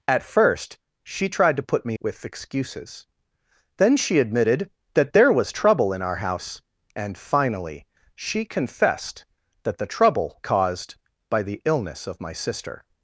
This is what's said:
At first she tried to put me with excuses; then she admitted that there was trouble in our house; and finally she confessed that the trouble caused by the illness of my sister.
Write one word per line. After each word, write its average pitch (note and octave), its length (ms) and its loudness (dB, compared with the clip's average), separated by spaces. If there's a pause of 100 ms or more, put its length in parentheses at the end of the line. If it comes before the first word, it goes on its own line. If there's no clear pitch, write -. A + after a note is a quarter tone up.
At C3 160 0
first - 560 0 (240)
she - 260 -4
tried E3+ 280 2
to C#3 60 -4
put - 220 -2
me A2+ 140 -4
with - 240 -6
excuses; - 800 -10 (720)
then A#3 180 6
she F3 240 2
admitted A#2+ 500 2 (240)
that C#3+ 180 2
there A#3 200 6
was B2 180 2
trouble C#3+ 420 2
in F#2+ 100 -4
our F2+ 140 -2
house; F#2 460 -8 (320)
and G#2 240 -8
finally F#2+ 680 -2 (280)
she - 300 -6
confessed - 800 -4 (400)
that G#2+ 140 -4
the F2 80 -4
trouble A#2 560 0
caused F#2 560 -2 (340)
by A2 120 0
the G2+ 220 -8
illness A#2 420 -4
of F#2 140 -12
my E2 140 -10
sister. - 500 -10 (180)